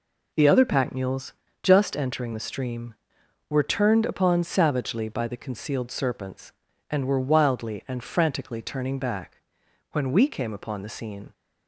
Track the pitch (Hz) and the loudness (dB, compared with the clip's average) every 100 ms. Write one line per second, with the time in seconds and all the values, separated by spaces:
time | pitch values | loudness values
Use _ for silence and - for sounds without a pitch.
0 | _ _ _ - 147 202 254 143 127 131 | _ _ _ 2 6 6 4 2 0 -2
1 | 131 131 - _ _ _ - 185 208 - | -2 -4 -8 _ _ _ 6 6 6 -2
2 | 131 - 120 110 - - 127 120 117 - | -4 -4 -6 -6 -8 -6 -4 -4 -10 -14
3 | _ _ _ _ _ 151 147 - 208 226 | _ _ _ _ _ 0 0 2 4 4
4 | 214 - 185 175 170 - 160 127 - 113 | 2 2 2 2 2 2 4 2 -2 -4
5 | 110 120 117 120 - 120 - 135 120 - | -4 -2 -4 -4 -8 -8 -4 -4 -4 -2
6 | 131 120 95 - - _ _ _ _ 143 | -2 -2 -8 -10 -20 _ _ _ _ -4
7 | 131 135 131 156 147 123 113 104 - 127 | 0 0 4 4 4 0 -4 -8 -6 -8
8 | - - 160 - - 113 - 131 131 135 | -4 0 0 -2 -8 -8 -6 -4 -4 -2
9 | 131 101 90 _ _ _ _ _ _ 151 | -4 -4 -8 _ _ _ _ _ _ -4
10 | 135 151 285 - 117 104 - 104 104 - | 0 2 2 0 -4 -6 -6 -6 -6 -10
11 | 113 101 101 _ _ _ | -10 -10 -12 _ _ _